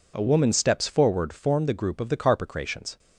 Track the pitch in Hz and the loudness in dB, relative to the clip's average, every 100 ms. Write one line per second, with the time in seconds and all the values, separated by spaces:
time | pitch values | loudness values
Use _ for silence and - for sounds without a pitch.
0 | _ 107 107 156 131 107 - 110 - - | _ -4 2 2 2 2 0 0 -2 2
1 | 131 92 80 - 143 143 151 107 98 85 | 2 2 -4 -4 -2 0 0 -2 -4 -4
2 | 117 143 135 117 90 - 67 - - - | -6 0 2 2 -2 -8 -8 -10 -12 -16
3 | _ | _